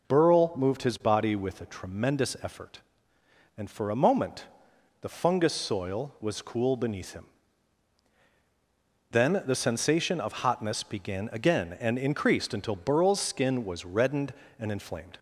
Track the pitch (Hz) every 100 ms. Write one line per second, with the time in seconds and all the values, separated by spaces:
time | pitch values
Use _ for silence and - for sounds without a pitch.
0 | _ 135 165 170 165 127 135 131 127 107
1 | 113 107 110 104 95 - - - 92 98
2 | 123 143 123 - - - 90 - _ _
3 | _ _ _ _ _ - 101 - 104 110
4 | 190 262 92 - - - _ _ _ _
5 | - - 165 185 165 - - 101 90 101
6 | 143 - 107 101 - 117 123 127 120 98
7 | 87 85 - _ _ _ _ _ _ _
8 | _ _ _ _ _ _ _ _ _ _
9 | _ 117 131 190 131 127 127 117 - 165
10 | - 175 107 - 127 120 107 107 - 104
11 | 101 95 107 113 160 160 85 87 117 123
12 | 135 147 247 127 - 107 - 98 - 147
13 | 185 202 - - 131 127 101 87 90 101
14 | 131 143 135 - - - 107 101 - 85
15 | 92 -